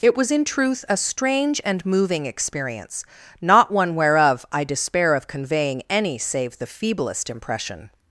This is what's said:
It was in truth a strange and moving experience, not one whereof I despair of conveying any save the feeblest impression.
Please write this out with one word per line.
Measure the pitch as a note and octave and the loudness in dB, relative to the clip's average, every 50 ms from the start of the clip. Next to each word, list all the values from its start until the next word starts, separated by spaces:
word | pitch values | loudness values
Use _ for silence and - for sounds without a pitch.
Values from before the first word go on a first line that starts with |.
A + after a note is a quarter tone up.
It | A3 A#3+ A#3+ | 4 4 4
was | B3 C4 - | 4 0 2
in | D4 D4 D4 | 2 0 0
truth | - - - C4+ C4 C4 - - - | 0 0 0 0 0 0 -4 -2 -2
a | G3+ | -2
strange | F#3+ - - - - C4 C4 C4+ C4+ C#4+ D4 D4 - - | 0 0 -4 -4 -2 -2 0 0 0 0 0 -2 -2 -2
and | G3+ F#3+ F3+ - | -2 -4 -2 -2
moving | F#3+ F#3+ F#3+ G3 F3+ F3+ D#3 D3 | 0 2 2 2 0 0 -2 -4
experience, | B2+ - - - - - D3 C3+ B2+ A#2 G#2+ F#2 - - - - _ - - - - - - | -6 -6 -6 -8 -6 -4 -6 -6 -6 -8 -10 -12 -10 -12 -12 -12 _ -20 -20 -20 -20 -16 -6
not | E3+ F3 G3 A#3 - - | 4 6 6 6 6 6
one | G3+ G3+ F#3 F3 E3 | 2 2 2 2 2
whereof | D#3+ D#3 D3+ D3+ D#3 D3+ C#3+ C3 A#2+ - _ | 2 4 6 6 6 6 6 4 2 -4 _
I | - D3 D3 | -4 -4 -2
despair | C#3+ C#3+ - - - - F3 F3 E3 D3 | -2 -4 -4 -4 -2 0 2 2 4 2
of | C3+ - | 2 0
conveying | - - C#3+ C3+ C3 D#3 D#3 D3 C#3 C3 C3 - - | -6 -8 -8 -4 -2 0 0 0 0 -2 -6 -4 -2
any | G3 G#3+ G#3+ F3+ C3+ | -2 0 0 -2 -4
save | A2+ - - - C3+ B2+ A#2+ - | -4 -6 -4 -2 -2 -4 -4 -6
the | _ B2 | _ -10
feeblest | - - - G#3+ A3 A3 E3+ C#3 A2 F2 - - - | -10 -8 -4 -4 -2 -2 -2 -2 -4 -4 -6 -6 -8
impression. | A#2 A#2 - - A2+ A2 - - G2+ D#2+ - - _ _ _ _ | -8 -10 -6 -6 -6 -6 -6 -8 -10 -12 -16 -20 _ _ _ _